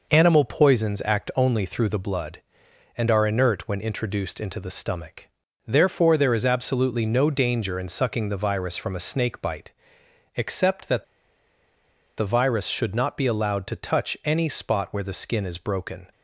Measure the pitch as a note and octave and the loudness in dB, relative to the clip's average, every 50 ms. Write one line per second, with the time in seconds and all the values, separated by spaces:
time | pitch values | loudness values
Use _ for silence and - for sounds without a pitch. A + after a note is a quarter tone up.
0 | _ _ - D#3 E3+ F3 E3 D3+ C#3 - - - D3+ C#3 C3+ A2 A2 G#2 G#2 G2+ | _ _ 4 6 6 8 6 6 4 2 4 4 6 6 6 4 2 -2 -2 -2
1 | - G#2 G#2+ G2+ - - - - C3 C3 A#2+ A2 G2 - - - A#2 G2+ G2 G2 | 0 0 0 0 -2 -4 0 2 2 2 2 0 -2 -2 0 0 0 0 0 -2
2 | F#2+ G2+ F#2+ F2+ D#2+ D#2 E2+ - _ _ _ _ _ _ _ _ _ _ _ - | -2 -2 -4 -4 -4 -6 -12 -16 _ _ _ _ _ _ _ _ _ _ _ -2
3 | A#2 A2+ A2 A2 G#2+ G#2+ G#2+ A#2 C3 B2 G#2 - - - G#2 G2+ G#2 A2 G#2 - | 0 2 4 4 4 2 2 2 2 2 2 -2 -4 -4 -4 -2 -2 -4 -4 -4
4 | - G2 G2+ G2+ G2 - - - A2 F#2+ - G#2 F2+ F2+ - - - - F#2 F2 | -4 -2 -2 -2 -2 -4 -6 -6 -6 -6 -6 -6 -6 -4 -6 -4 -2 -4 -4 -4
5 | E2 - _ - - _ _ _ _ _ _ _ _ - A2 C#3+ F3 F#3+ - - | -6 -12 _ -20 -20 _ _ _ _ _ _ _ _ 0 2 2 2 2 2 2
6 | E3+ E3 D#3+ C#3+ C#3+ C3 A#2 A2 G#2+ B2+ B2 B2+ - - C3 B2 C3 C3 A2+ A#2 | 4 4 6 4 4 2 2 2 2 2 0 0 0 -2 0 0 0 0 0 0
7 | A2+ A2 A2+ B2+ C#3+ D#3 C#3+ C#3+ B2+ B2 A#2+ A#2 G2+ F#2+ F#2 F#2 F#2 F2+ - - | 0 0 2 2 2 2 2 0 0 0 0 -2 -2 -4 -4 -4 -4 -4 -2 -2
8 | C3 A#2+ - A#2+ G#2+ G2+ G2+ F#2 G#2 G2+ G2+ G2 F2+ F2+ - - - G#2 F#2 F2+ | -2 -2 -2 -4 -2 -2 -2 -2 0 0 0 0 -2 -2 -4 -4 -4 -4 -2 -2
9 | - - - C3+ B2 B2 - - - F2 D#2+ D2+ - - _ _ _ _ _ _ | -2 -2 0 0 -2 -2 -4 -4 -6 -6 -6 -6 -12 -20 _ _ _ _ _ _
10 | _ _ _ _ _ _ _ - A2+ - - - F#3 F#3 F#3+ - - - B2+ A#2 | _ _ _ _ _ _ _ -6 -4 -2 0 2 2 2 0 -2 -4 -4 -4 -4
11 | - _ _ _ _ _ _ _ _ _ _ _ _ _ _ _ _ _ _ _ | -4 _ _ _ _ _ _ _ _ _ _ _ _ _ _ _ _ _ _ _
12 | _ _ _ - A2 F#2+ A2 A#2+ B2+ C3+ A#2+ G#2+ - - - - A#2+ G#2 F#2 A#2 | _ _ _ -6 -2 0 2 2 2 2 0 0 -2 -2 -2 -2 -2 -2 0 -2
13 | B2+ D3 - - C3+ B2 A2+ G#2+ G#2+ G#2 G2+ G2+ G2 - A2 - - - E3+ C#3+ | -2 -2 -2 -2 -2 0 0 0 0 0 -2 -2 -4 -6 -8 -8 -4 -2 -2 -2
14 | - - - - - D3 D#3 E3 E3 D3+ - - - - A2+ G2+ F#2+ - - G2+ | -2 -4 -8 -4 -2 -2 0 0 0 0 -2 -4 -2 0 -2 -2 -2 -2 -4 -6
15 | F#2+ G2 F#2 - - - A#2+ G#2+ G2 F#2 F2 F2 _ A2 G2+ F#2+ - - F2+ F#2 | -4 -4 -4 -4 -4 -2 -2 -2 -2 -4 -6 -6 _ -4 -4 -4 -4 -8 -12 -12
16 | F#2 - _ _ | -14 -20 _ _